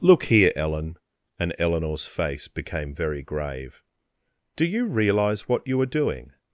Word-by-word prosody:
"Look 180 -1 +8
here, 110 -4 +7
Ellen," 80 +2 -3 0.4
and 85 -1 -2
Eleanor's 80 -2 -1
face - - -3
became 75 -2 -6
very 75 -1 -3
grave, 70 -2 -7 0.7
"do 160 - +1
you 220 +9 0
realize 105 - +1
what 125 +2 0
you 130 0 +1
are - - +3
doing?" 95 - -2
85 Hz, 145 wpm, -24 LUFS, 75-125 Hz, 0.7 s, Look